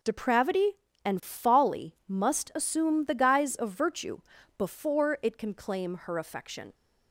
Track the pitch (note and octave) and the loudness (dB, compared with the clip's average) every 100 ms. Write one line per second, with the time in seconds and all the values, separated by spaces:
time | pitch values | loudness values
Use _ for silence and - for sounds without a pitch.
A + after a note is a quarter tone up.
0 | - G#3 - A#3 C4 F#4 G4+ - _ _ | -4 -4 2 2 4 2 2 -2 _ _
1 | G#3 F#3+ - - A#3+ B3+ B3+ - E3 _ | -2 -2 -4 -2 6 6 6 0 -8 _
2 | - F#3+ G#3 D4+ - D#4 - D#4+ D#4+ D#4 | -6 0 0 0 -6 -6 -2 0 2 2
3 | D4+ B3 C4 C#4 C#4+ - A3+ F#3 E4 - | 0 2 4 4 2 -2 -6 -2 -2 -2
4 | - - _ - - - F#3 - D#4 D4 | -10 -10 _ -20 -20 -6 -6 -4 -2 0
5 | D4 D4+ A3+ - G#3+ F#3+ - F#3+ F3+ F3+ | 0 0 -4 -4 -10 -8 -6 -4 -4 -8
6 | - E3+ D#3 C#3+ - - G#2 _ _ _ | -6 -6 -6 -12 -12 -14 -14 _ _ _
7 | _ | _